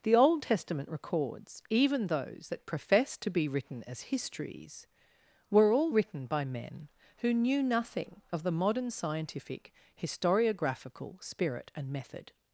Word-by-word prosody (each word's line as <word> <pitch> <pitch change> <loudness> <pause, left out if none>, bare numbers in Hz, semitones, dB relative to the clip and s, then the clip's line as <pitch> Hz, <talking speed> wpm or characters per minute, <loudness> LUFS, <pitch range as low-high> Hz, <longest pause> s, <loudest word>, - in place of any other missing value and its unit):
The 225 0 +6
Old 295 +6 +7
Testament 175 - -1
records, 155 -3 -4
even 255 0 +4
those 155 -2 -4
that 170 - -8
profess 200 - +3
to 210 - -4
be 170 -4 +1
written 135 -4 -5
as 125 -1 -10
histories, 265 - -6 0.6
were 210 +1 +8
all 310 +6 +3
written 205 - 0
by 150 +2 0
men 135 +4 -8 0.3
who 240 0 +2
knew 255 +4 +3
nothing 230 -6 -2
of 165 -2 -3
the 180 - 0
modern 215 +9 +1
scientific 155 -6 -6 0.2
historiographical 185 - -1
spirit 160 -10 -4
and 140 -2 -6
method. 135 -3 -10
180 Hz, 140 wpm, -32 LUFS, 150-230 Hz, 0.6 s, were